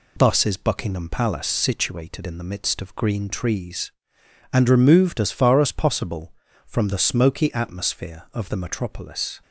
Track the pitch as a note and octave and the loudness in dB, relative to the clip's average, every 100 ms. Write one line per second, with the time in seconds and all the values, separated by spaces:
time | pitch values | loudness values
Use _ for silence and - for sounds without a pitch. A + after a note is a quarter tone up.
0 | _ - B2+ - - - - - G#2+ F#2 | _ 2 2 4 -2 -2 -4 -2 -4 -6
1 | E2 - A#2 D2+ - - - A#2 - F2 | -4 -2 -2 -2 -6 -4 -2 -2 -6 -6
2 | D#2+ - F2+ E2+ F2 G2+ - - F#2 - | -10 -10 -8 -8 -8 -6 -6 -6 -8 -2
3 | G#2+ G2+ G2+ - A#2+ G#2 F2 F2 - _ | 0 0 -4 -4 -2 -2 -4 -10 -10 _
4 | _ _ _ _ _ B2+ B2 B2+ C3 F3 | _ _ _ _ _ 2 6 6 8 8
5 | F#3 - G#2 - B2 C3+ C#3+ - D3+ - | 6 0 -4 2 4 4 2 0 -2 -2
6 | F2+ E2 D#2+ - _ _ - - G#2 F#2+ | -6 -8 -10 -20 _ _ -6 -2 0 0
7 | - A#2+ C3+ - D3+ A#2+ A#2 F2+ - - | 0 4 2 2 -2 -2 -6 -4 -6 -6
8 | E2+ E2 - B2 G2+ G#2 F2 - A#2+ - | -12 -14 -10 -8 -4 -6 -6 -6 -8 -8
9 | E2 - - - _ | -12 -8 -10 -10 _